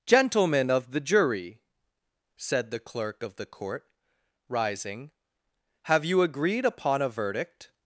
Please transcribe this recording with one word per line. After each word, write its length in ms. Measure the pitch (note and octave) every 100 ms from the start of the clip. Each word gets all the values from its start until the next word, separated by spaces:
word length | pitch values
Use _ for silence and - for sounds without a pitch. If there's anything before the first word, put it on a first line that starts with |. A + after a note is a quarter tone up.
"Gentlemen 640 | - A#3+ C4 G#3+ F3+ C#3+ C3
of 220 | C3 A#2+
the 80 | C#3+
jury," 640 | C#3+ G#3 D3+ G#2 F2 G#2+ _ _ _ _ _ _ _
said 360 | _ - C3 A2+
the 80 | A2+
clerk 440 | - A#2+ G#2+ -
of 120 | G#2+
the 100 | F#2+
court, 400 | G#2 - F#2+ C3 _ _ _ _ _ _ _
rising, 640 | B2 A2 G2+ G2+ G#2 C#3+ _ _ _ _ _ _ _
"have 220 | - D#3+
you 160 | D#3 F#3
agreed 440 | F3+ C#3 E3 A3+
upon 360 | B3+ - D3 C#3
a 80 | C#3
verdict?" 640 | A2+ G2+ G#2 - _ - _